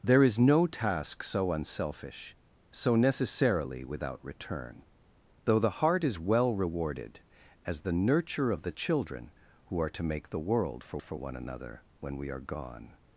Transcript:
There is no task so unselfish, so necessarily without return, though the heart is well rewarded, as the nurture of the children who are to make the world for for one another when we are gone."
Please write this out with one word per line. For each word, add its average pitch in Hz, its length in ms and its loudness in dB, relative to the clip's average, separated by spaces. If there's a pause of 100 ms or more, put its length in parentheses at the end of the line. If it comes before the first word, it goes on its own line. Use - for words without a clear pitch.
There 127 200 8
is 113 160 4
no 147 260 8
task 95 560 -4
so 95 300 0
unselfish, 76 840 -6 (380)
so 120 220 2
necessarily 110 880 2
without 67 400 -6
return, 67 600 -10 (600)
though 110 140 4
the 101 220 0
heart 170 220 2
is 113 160 -2
well 113 360 2
rewarded, 80 680 -4 (440)
as 82 160 -4
the 87 120 -2
nurture 127 580 2
of 82 120 -2
the 87 80 -4
children 76 600 -4 (360)
who 90 120 -2
are 78 120 0
to - 120 -6
make 78 260 -2
the 85 100 -4
world 80 440 -2
for - 180 -10
for - 140 -10
one 65 220 -8
another 64 480 -10 (160)
when 69 180 -6
we 69 120 -6
are 67 100 -6
gone." 62 580 -10 (180)